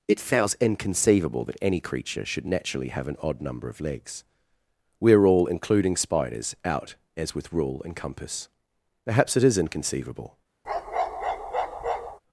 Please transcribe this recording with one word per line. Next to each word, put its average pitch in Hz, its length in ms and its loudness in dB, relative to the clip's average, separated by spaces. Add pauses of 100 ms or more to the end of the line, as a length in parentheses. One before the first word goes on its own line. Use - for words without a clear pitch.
It 104 120 2
feels 113 360 2
inconceivable 95 880 2
that - 160 -10
any 95 180 0
creature - 460 -6
should - 200 -6
naturally 67 440 -4
have 65 180 -6
an 71 140 -8
odd 73 200 -4
number 62 280 -8
of 58 120 -12
legs: 73 420 -8 (760)
we 113 140 8
are 101 140 10
all, 92 180 8
including 90 500 2
spiders, 60 600 -2 (100)
out 73 300 -4 (200)
as 80 200 -6
with 73 180 -8
rule 67 320 -2
and 87 100 -10
compass. - 540 -10 (560)
Perhaps 120 320 2
it 120 60 4
is 120 160 6
inconceivable. 69 800 -6 (1900)